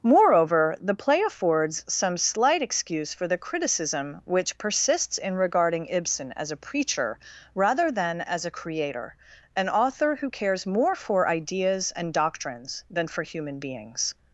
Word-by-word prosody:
Moreover, 170 - +6
the 200 +3 0
play 285 - +3
affords 160 - 0
some 185 -3 +1
slight 255 - +3
excuse 160 -10 -2
for 180 - -4
the 180 0 +1
criticism 160 - -2
which 185 0 0
persists 270 - +2
in 195 -1 -4
regarding 170 -3 +1
Ibsen 170 -7 -2
as 150 0 -5
a 150 - -10
preacher 285 0 -2 0.3
rather 310 - +3
than 170 -6 -2
as 175 0 -3
a 170 - -5
creator 155 -4 -6 0.4
an 190 -1 +1
author 265 +9 +2
who 275 0 -5
cares 195 -5 -2
more 255 - +2
for 200 - +1
ideas 185 +3 0
and 170 -2 -5
doctrines 135 -5 -3
than 170 -3 -2
for 170 - -4
human 150 -3 -9
beings. 125 -5 -4
180 Hz, 150 wpm, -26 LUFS, 160-220 Hz, 0.4 s, Moreover